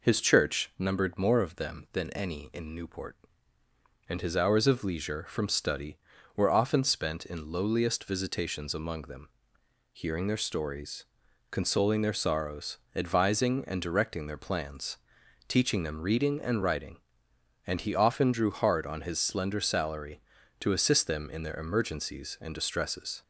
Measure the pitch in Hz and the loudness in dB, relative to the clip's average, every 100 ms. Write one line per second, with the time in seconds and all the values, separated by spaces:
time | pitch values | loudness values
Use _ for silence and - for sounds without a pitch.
0 | - 110 - 127 73 - - - 92 95 | 4 4 8 6 6 -2 -6 -2 0 2
1 | 92 87 98 120 90 - 78 78 - 90 | 0 2 2 4 2 -4 -8 -8 -6 -4
2 | 80 - 98 76 73 73 78 82 82 - | -4 -4 -4 -6 -8 -10 -8 -8 -8 -10
3 | - - _ _ _ _ _ _ _ _ | -10 -12 _ _ _ _ _ _ _ _
4 | - 87 90 87 90 110 113 127 98 82 | -6 -4 0 2 4 6 4 2 0 -2
5 | 76 76 - - 104 - - 71 76 - | -4 -6 -6 -4 -2 0 -2 -4 -6 -10
6 | _ - - - 98 98 120 139 131 - | _ -20 -10 0 4 4 4 2 2 0
7 | 80 82 - 85 78 87 104 117 117 - | -2 -4 -6 -8 -4 -2 2 2 2 -2
8 | - 92 95 - 85 - 73 80 80 80 | -4 -4 -2 -4 -4 -4 -4 -4 -4 -6
9 | 71 67 - _ _ _ _ _ _ - | -8 -14 -16 _ _ _ _ _ _ -6
10 | 80 80 98 107 - 85 76 71 71 - | -4 0 0 -2 -2 -2 -2 -4 -8 -12
11 | - _ _ _ _ - 90 104 101 107 | -16 _ _ _ _ -2 0 2 4 4
12 | 107 - 90 78 76 73 - - _ - | 0 0 0 0 -2 -8 -10 -14 _ -6
13 | 85 92 95 107 123 127 - 95 87 90 | 2 4 4 4 2 0 -2 -2 2 2
14 | 113 85 76 73 - 92 73 69 - - | 2 -2 -6 -8 -4 -4 -4 -8 -10 -10
15 | _ _ - _ _ 127 127 101 80 78 | _ _ -20 _ _ 2 4 0 -2 -2
16 | 87 113 143 143 - 113 90 78 73 73 | 0 2 2 0 0 2 2 0 -4 -18
17 | _ _ _ _ _ _ - 90 107 92 | _ _ _ _ _ _ -4 -2 0 4
18 | 110 - 131 113 110 - 110 82 73 78 | 4 6 2 4 0 2 2 2 -2 -6
19 | 76 82 - 101 95 101 - 92 78 78 | -4 -2 -2 0 -2 -2 -2 0 -2 -4
20 | 73 76 _ - _ _ 101 92 - - | -8 -14 _ -20 _ _ 0 2 4 2
21 | - 76 76 78 78 73 80 104 - 76 | 2 -4 -4 -6 -6 -6 -2 -2 -2 -6
22 | - 71 67 - 80 80 - 87 76 - | -8 -10 -10 -10 -10 -6 -4 -2 -4 -6
23 | - - | -10 -12